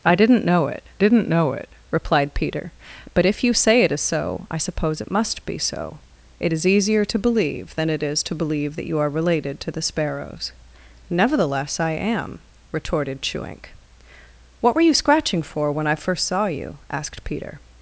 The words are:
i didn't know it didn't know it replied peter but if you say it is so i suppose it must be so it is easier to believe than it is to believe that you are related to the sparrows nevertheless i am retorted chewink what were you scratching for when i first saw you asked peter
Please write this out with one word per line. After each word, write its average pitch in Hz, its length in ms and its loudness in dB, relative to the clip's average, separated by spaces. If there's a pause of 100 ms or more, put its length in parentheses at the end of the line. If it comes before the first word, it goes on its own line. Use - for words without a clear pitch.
i 170 120 4
didn't 220 300 6
know 175 200 4
it - 180 -6 (140)
didn't 214 320 4
know 160 220 2
it - 200 -8 (220)
replied 151 420 0
peter - 380 -4 (420)
but 175 120 4
if 208 180 2
you 240 80 4
say 226 300 4
it 170 100 4
is 143 80 -2
so 151 500 -4
i - 60 -6
suppose 156 460 -4
it - 100 -8
must 214 320 -2
be - 140 -6
so 80 420 -6 (400)
it 160 140 0
is 160 120 -2
easier 202 380 4
to 208 140 -2
believe 202 580 0
than 160 140 0
it 151 120 -2
is 151 220 -2
to 165 120 -4
believe 151 420 -2
that - 100 -8
you 160 100 -2
are 147 120 2
related 156 500 0
to - 120 -8
the 160 100 -6
sparrows 147 720 -6 (560)
nevertheless 170 680 0
i 160 140 0
am 190 480 -4 (320)
retorted 143 500 -4
chewink - 520 -8 (880)
what 156 140 4
were 330 60 4
you 330 120 6
scratching 285 480 2
for 147 320 -2
when 151 140 0
i 151 80 2
first - 300 -4
saw 190 200 0
you 151 320 -6 (120)
asked - 360 -8
peter - 340 -8 (220)